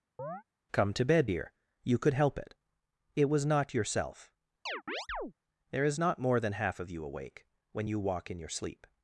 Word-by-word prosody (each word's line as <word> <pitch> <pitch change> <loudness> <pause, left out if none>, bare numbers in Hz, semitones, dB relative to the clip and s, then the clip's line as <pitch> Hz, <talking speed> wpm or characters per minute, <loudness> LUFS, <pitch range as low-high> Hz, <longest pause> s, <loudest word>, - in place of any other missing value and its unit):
"Come 100 0 +4
to 125 - +2
bed, 160 +2 +6
dear. 95 -6 -3 0.3
You 120 -1 +4
could 150 +3 +4
help 145 0 +3
it. - - -10 0.6
It 145 -1 +6
was 145 0 +3
not 145 -2 +3
yourself. 105 - -1 1.4
There 135 - +2
is 150 +1 +2
not 170 +2 +2
more 125 -1 +4
than 105 -3 -1
half 95 -2 -1
of 90 0 -7
you 85 -3 -8
awake, 70 - -10 0.2
when 110 0 -3
you 105 0 -1
walk 95 -3 -2
in 90 - -7
your 80 - -11
sleep." - - -6
120 Hz, 180 wpm, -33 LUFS, 100-145 Hz, 1.4 s, bed